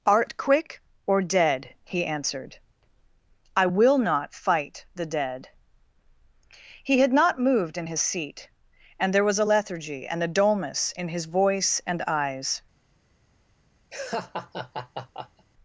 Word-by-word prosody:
"Art 210 +3 +3
quick 290 +4 +1 0.2
or 195 0 +3
dead?" 160 -8 +1
he 175 -1 -3
answered. 145 -3 -4 1.0
"I 190 -1 +5
will 225 +10 +5
not 185 - 0
fight 165 -7 -2
the 175 - -4
dead." 140 -5 -5 1.3
He 270 -1 +3
had 270 -1 +5
not 310 +2 +5
moved 235 -11 +1
in 170 -2 -6
his 160 -1 0
seat, 160 -6 -3 0.5
and 190 0 +1
there 200 +1 +4
was 210 0 +2
a 215 0 +2
lethargy 170 -10 -1
and 170 0 -5
a 170 - +1
dullness 200 +3 +1
in 180 -1 -5
his 170 -1 -5
voice 190 +2 +2
and 175 -1 -2
eyes. 140 -4 -1
180 Hz, 125 wpm, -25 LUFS, 155-210 Hz, 1.3 s, I